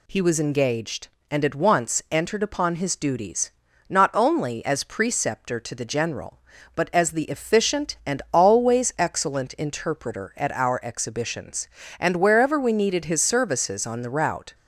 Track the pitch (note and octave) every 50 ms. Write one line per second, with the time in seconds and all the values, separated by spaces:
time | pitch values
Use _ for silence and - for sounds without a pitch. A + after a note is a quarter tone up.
0 | _ - - F#3+ F3+ F3 E3 D3+ D#3 D3 C#3 C#3+ C#3 B2+ A#2 A2+ G#2 - - -
1 | - _ _ _ _ _ D3+ D3 D3 C#3+ - C#3 E3 G#3+ G3+ C#3 A#2 G#2+ - -
2 | - _ D#3 D#3+ E3 - - G3+ G#3+ G#3 - - F3+ E3+ E3+ D#3+ G3 F3 - _
3 | - C#3+ C3 A2+ G#2+ F2 - - - - _ _ _ _ _ _ _ _ E3+ F#3+
4 | G3 - - G3 A3+ C#4+ F4 D4+ E3 B2 A#2 A2+ - - C#3+ C#3 - - - -
5 | A3 A#3+ A3 - - B2+ A2 _ _ - B2 A2+ _ - C3+ A#2+ B2 A2+ - D3
6 | D#3+ E3+ D3 G2+ E2 - _ _ _ _ - - - - _ - E3 - - F3
7 | E3+ D#3+ D#3+ D#3+ D3 - C#3+ - - - A3 A3+ A3+ - - C#4+ D4 - - -
8 | - C#3 C#3 C3 - _ - E3 F3+ G3+ A3 A#3+ A#3+ B3 B3 B3+ B3 - - -
9 | F3 E3+ - - - D#3+ C#3 C#3 B2+ B2+ - - D#3 D3 - - - E3+ D3+ _
10 | - A#2+ G#2+ G2 F#2+ - _ - C#3+ C#3 - B2 C3 B2+ B2+ - - A#2+ - -
11 | - A#2+ A2+ B2 A2+ - - G#2 - - - - - _ _ - - - - -
12 | - F3+ F3+ E3+ F3+ G#3 G#3+ A3+ B3+ C#4 D#4 D4 C4 A#3 A3 G#3+ G3+ G3+ F#3 F3
13 | D#3+ D3+ E3+ D3 - - A#3 B3 C4 G3 C3+ - - - G2 G2 - A#2 A2+ A#2+
14 | A#2+ A#2+ B2 D3+ D#3 B2+ F#2 - - - - _ _